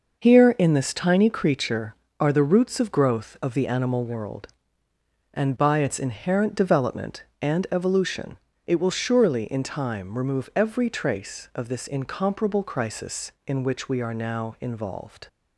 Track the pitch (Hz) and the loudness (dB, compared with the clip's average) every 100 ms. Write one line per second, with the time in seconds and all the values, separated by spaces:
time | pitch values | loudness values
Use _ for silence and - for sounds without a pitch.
0 | _ _ 233 247 247 233 170 147 - - | _ _ 8 10 8 6 4 4 0 -2
1 | 175 185 220 - 165 131 - 113 107 - | 2 4 4 2 0 0 -2 -4 -4 -14
2 | _ _ 151 143 143 208 247 - 220 - | _ _ 2 4 4 4 4 -2 -2 2
3 | 135 113 - - 135 127 123 127 127 123 | 2 2 -6 -8 -4 -2 -2 0 0 -2
4 | 120 117 104 107 - _ _ _ _ _ | -4 -8 -8 -12 -16 _ _ _ _ _
5 | _ _ _ - 139 127 147 151 139 - | _ _ _ -4 -4 2 2 2 -2 -2
6 | 135 107 - 190 214 190 185 165 123 110 | -6 -6 -2 0 0 0 2 2 2 -6
7 | 107 - - _ 143 165 190 185 185 190 | -10 -12 -20 _ -2 -2 -2 -2 0 0
8 | 180 - - - _ _ - 170 180 - | 0 -6 -12 -16 _ _ -2 0 0 -2
9 | - 247 208 123 107 135 131 - 127 107 | 2 4 4 2 -2 -4 -4 -4 -4 -4
10 | 92 113 131 135 - 180 220 233 240 - | -6 -6 -2 -4 -2 -2 0 0 -2 -2
11 | 151 101 110 - - - 117 127 - 139 | -2 -2 -6 -16 -12 -10 -6 -8 -6 -6
12 | 131 - 190 196 214 202 190 - 113 - | -6 -4 -4 -2 -2 -2 -4 -6 -6 -6
13 | 95 - - _ - 135 131 127 - 127 | -10 -10 -12 _ -6 -2 -2 -4 -4 -4
14 | 117 113 113 113 113 - 123 113 104 - | -4 -4 -4 -4 -6 -8 -8 -6 -6 -8
15 | - - - _ _ | -14 -18 -20 _ _